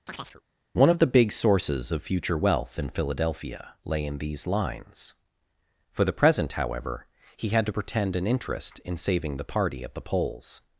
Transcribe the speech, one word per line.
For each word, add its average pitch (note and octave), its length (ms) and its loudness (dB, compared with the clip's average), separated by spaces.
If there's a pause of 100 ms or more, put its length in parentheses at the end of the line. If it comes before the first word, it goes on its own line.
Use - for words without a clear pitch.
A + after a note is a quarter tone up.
(760)
One C#3+ 140 8
of F3 100 4
the C#3+ 160 4
big A#2 180 8
sources E2+ 600 2
of D#2 100 0
future F2+ 340 -2
wealth D#2+ 440 0
in C#2 100 -2
Philadelphia D2+ 920 -4
lay D#2 200 -2
in C#2+ 140 -4
these D2+ 300 -4
lines. D#2+ 680 -2 (760)
For G2 120 0
the F2 80 2
present, D3 420 2
however, B1 520 -6 (300)
he G#2 140 -4
had A2 180 2
to G#2 40 -4
pretend G2 460 -2
an F2+ 100 0
interest - 600 -4
in F2+ 100 -4
saving E2 400 -2
the - 80 -6
party D#2+ 400 -2
at - 120 -12
the - 60 -8
polls. C2 600 -4 (200)